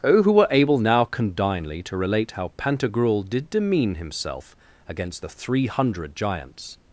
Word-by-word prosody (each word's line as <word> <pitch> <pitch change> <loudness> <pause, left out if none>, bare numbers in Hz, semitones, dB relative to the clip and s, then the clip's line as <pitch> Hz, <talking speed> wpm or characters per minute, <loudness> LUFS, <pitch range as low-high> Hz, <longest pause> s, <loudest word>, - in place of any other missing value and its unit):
O 215 - +6
who 205 - +5
were 210 -1 +7
able 140 +1 +5
now 115 +2 +4
condignly 95 -8 -3
to 95 - -9
relate 105 +4 -1
how 90 -2 -7
Pantagruel 120 -6 0
did 125 +10 -5
demean 185 - +1
himself 80 -3 -8 0.3
against 90 0 -8
the - - -10
three 130 +1 -2
hundred 105 - -3
giants! 90 -11 -7
110 Hz, 155 wpm, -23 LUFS, 95-135 Hz, 0.3 s, were